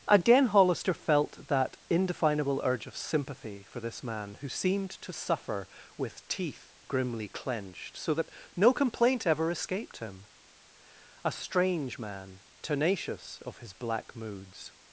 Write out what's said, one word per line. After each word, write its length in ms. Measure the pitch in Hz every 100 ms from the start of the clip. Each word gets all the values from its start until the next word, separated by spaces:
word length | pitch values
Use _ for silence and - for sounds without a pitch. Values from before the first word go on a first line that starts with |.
| -
Again 400 | 202 202 247 254
Hollister 460 | 202 185 170 -
felt 540 | 165 - 147 143 - 139
that 300 | 139 131 - -
indefinable 720 | 170 185 170 156 151 139 139
urge 240 | 127 127 -
of 100 | -
sympathy 680 | - 151 139 131 117 101 -
for 120 | 123
this 220 | 113 -
man 340 | 120 110 104 98
who 80 | 139
seemed 420 | - 185 196 196
to 220 | - -
suffer 560 | - - 208 - 104 95 - - -
with 300 | 123 - -
teeth 400 | - 170 - - - -
grimly 420 | 131 127 117 107
clenched, 680 | - - 117 95 90 - -
so 180 | -
that 140 | 151 - - - -
no 160 | 208
complaint 540 | 254 262 - 240 262 175
ever 240 | 151 160
escaped 480 | 170 - 185 240 -
him. 260 | 110 95 101 - - - - - - - - -
A 60 | 160
strange 680 | - - 185 185 170 135 -
man, 400 | 107 98 95 95 - -
tenacious 760 | - 139 160 196 - 104 - -
of 140 | - -
his 140 | 117
black 420 | - 120 113 -
moods. 560 | 113 110 101 95 95 - - -